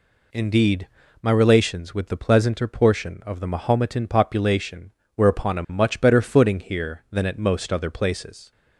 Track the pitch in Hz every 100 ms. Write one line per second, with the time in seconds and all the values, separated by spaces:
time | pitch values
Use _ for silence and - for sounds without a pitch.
0 | _ _ _ 117 107 110 110 92 90 _
1 | _ _ 113 113 113 113 - 87 85 101
2 | 92 90 - 113 117 110 120 - 117 104
3 | - 87 104 92 92 85 - 120 120 123
4 | 113 113 107 107 101 98 - 87 87 _
5 | _ - 104 - 104 90 85 92 113 -
6 | 127 120 113 143 110 95 - 92 80 80
7 | _ 101 95 104 104 90 - 90 85 -
8 | 95 87 - - - _ _